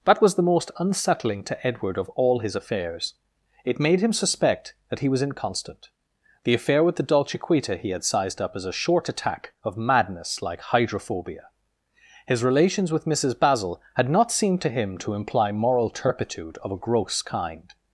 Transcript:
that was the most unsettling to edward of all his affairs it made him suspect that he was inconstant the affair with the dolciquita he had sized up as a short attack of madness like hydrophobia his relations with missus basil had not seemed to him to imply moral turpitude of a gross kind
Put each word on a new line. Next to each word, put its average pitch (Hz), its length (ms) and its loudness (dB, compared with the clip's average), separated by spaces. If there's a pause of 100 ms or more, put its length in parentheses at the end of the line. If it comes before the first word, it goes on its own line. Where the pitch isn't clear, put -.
that 208 180 6
was 196 140 6
the 190 60 4
most 175 380 2
unsettling 170 640 -2
to - 240 -4
edward 104 300 -2
of 95 120 -4
all 127 300 2
his 107 160 -4
affairs 87 580 -4 (500)
it 123 160 -2
made 165 220 4
him 226 120 0
suspect - 600 0 (160)
that 113 100 -6
he 139 100 0
was 131 120 2
inconstant - 680 -6 (540)
the 120 120 4
affair 143 280 2
with 175 120 2
the 160 80 -2
dolciquita 143 720 0
he 101 140 -6
had 87 120 -4
sized 98 380 -2
up 95 140 -4
as 95 100 -8
a 92 60 -6
short - 380 0
attack - 440 -6 (100)
of 101 140 -4
madness 113 640 0
like 87 200 -8
hydrophobia 104 840 -2 (840)
his 120 160 0
relations 156 480 4
with 160 140 0
missus 143 300 0
basil 110 440 2 (160)
had 127 140 2
not 226 220 2
seemed 185 320 0
to 151 60 0
him 104 300 -4
to 104 140 -4
imply 104 380 0
moral 117 380 0
turpitude - 720 -4
of 92 100 -6
a 92 60 -6
gross 113 420 0
kind 82 540 -8 (200)